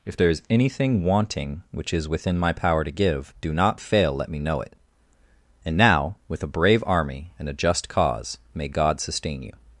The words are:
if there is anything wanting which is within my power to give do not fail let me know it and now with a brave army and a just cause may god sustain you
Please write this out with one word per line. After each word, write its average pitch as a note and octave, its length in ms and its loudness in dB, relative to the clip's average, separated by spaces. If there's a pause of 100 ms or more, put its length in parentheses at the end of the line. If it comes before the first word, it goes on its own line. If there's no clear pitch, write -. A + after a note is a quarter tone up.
if G2+ 120 -10
there F2 120 4
is D#2+ 200 0
anything B2+ 540 2
wanting F2 680 0
which D#2 220 -6
is D#2 160 -2
within F2 300 0
my E2+ 140 2
power D#2+ 300 2
to D2+ 80 -6
give D#2 480 0
do D#2+ 140 -4
not F#2 260 2
fail F2+ 340 2
let C#2 160 -4
me D#2 100 -8
know D2 220 -2
it - 140 -12 (880)
and D#2+ 140 -2
now F2+ 400 4 (100)
with D#2+ 140 -6
a - 60 -6
brave E2+ 400 4
army D2+ 500 -2
and D#2 100 -8
a C#2+ 60 -6
just E2+ 340 0
cause B1+ 500 -2 (160)
may D2+ 140 -6
god D2+ 320 0
sustain - 440 -8
you A1 100 -14 (280)